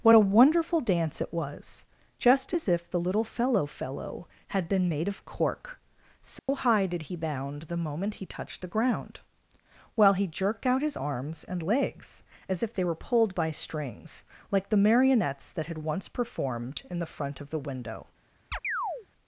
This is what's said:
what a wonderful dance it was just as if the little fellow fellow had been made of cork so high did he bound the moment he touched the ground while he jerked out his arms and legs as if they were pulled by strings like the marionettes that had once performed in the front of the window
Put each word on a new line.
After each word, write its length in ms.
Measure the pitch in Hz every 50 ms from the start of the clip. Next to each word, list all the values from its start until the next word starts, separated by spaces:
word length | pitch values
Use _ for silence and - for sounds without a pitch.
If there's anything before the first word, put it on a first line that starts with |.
what 140 | - 226 226
a 60 | 220
wonderful 600 | 208 190 196 220 254 302 311 339 320 - - 320
dance 400 | 247 - 175 170 165 156 - -
it 140 | 165 - -
was 500 | 165 151 143 147 - - - - - - _ _ _ _ _ _
just 360 | _ - 240 262 262 - - -
as 160 | 339 - -
if 200 | 175 170 - -
the 100 | - 175
little 260 | 175 180 185 214 226
fellow 400 | - - - 240 262 254 185 147
fellow 600 | 147 - - 147 131 139 143 135 135 - - 175 - - _ _
had 180 | _ - 196 170
been 240 | 170 202 190 185 175
made 200 | 160 147 170 196
of 180 | 196 - _
cork 540 | - - - 160 135 - - - - - _ _ _ _ _ _ - _ _
so 320 | - - - - _ - 277
high 320 | - - 254 226 208 196
did 180 | 180 175 170 156
he 120 | - 180
bound 480 | 165 165 156 147 127 135 139 143 147 151
the 120 | - 170
moment 400 | 170 165 156 143 165 190 214 208
he 100 | - 190
touched 360 | - - - 127 - - -
the 80 | - 175
ground 520 | - 214 240 254 214 147 131 - - - _ _ _ _ _ _ - _ _ _ _ - - _ _
while 180 | - 208 196 196
he 140 | 180 202 170
jerked 400 | - - 190 202 220 - - 254
out 160 | 254 - 294
his 120 | 311 -
arms 460 | - 135 147 139 123 135 151 160 -
and 220 | - - 180 180 160
legs 580 | 165 226 285 262 127 - - - - - - - _ - - - -
as 140 | 190 170
if 120 | 233 214 -
they 100 | -
were 120 | 180 175 165
pulled 400 | - - - 247 233 226 202 185
by 180 | 180 160 160
strings 760 | 151 - - - - 151 147 127 107 - - - - - - _ - - - _
like 160 | 202 196 196
the 80 | _ 220
marionettes 760 | 202 202 208 226 247 262 262 269 226 170 143 139 - - - -
that 140 | 160 156
had 100 | 160 165
once 320 | 156 151 156 147 190 - -
performed 720 | - - 233 - - - 143 131 120 117 117 143 165 - - -
in 100 | 180 170
the 80 | 170
front 320 | - - - 147 139 139 -
of 80 | 139
the 120 | 139 - 156
window 480 | 131 143 135 127 120 113 110 85 - - _ _ _ _ _ _ _ _ - - - - - 1077 1047 831 640 494 392 _ _ _ _